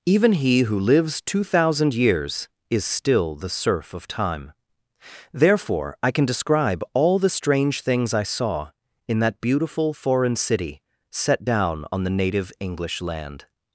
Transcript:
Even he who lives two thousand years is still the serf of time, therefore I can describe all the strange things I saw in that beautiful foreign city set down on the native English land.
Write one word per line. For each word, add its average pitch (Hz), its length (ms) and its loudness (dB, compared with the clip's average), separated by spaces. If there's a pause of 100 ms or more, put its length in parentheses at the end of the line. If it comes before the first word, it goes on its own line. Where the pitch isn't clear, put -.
Even 208 280 4
he 131 280 4
who 107 180 0
lives 151 420 2
two 202 220 -2
thousand 156 500 2
years 95 560 0 (220)
is 113 120 0
still 92 520 0
the 82 140 -8
serf 90 440 -4
of 90 140 -12
time, 80 440 -6 (800)
therefore 123 720 2
I 127 100 0
can 143 140 2
describe 123 580 0 (100)
all 170 260 2
the 185 100 2
strange 139 540 0
things 123 320 0
I 107 100 0
saw 87 460 -4 (380)
in 110 120 0
that 110 220 0
beautiful 151 500 0
foreign 127 460 0
city 90 460 -4 (280)
set - 340 -2
down 98 500 0
on 95 120 -2
the 92 60 -2
native 95 500 0
English 85 400 -6
land. 78 460 -8 (280)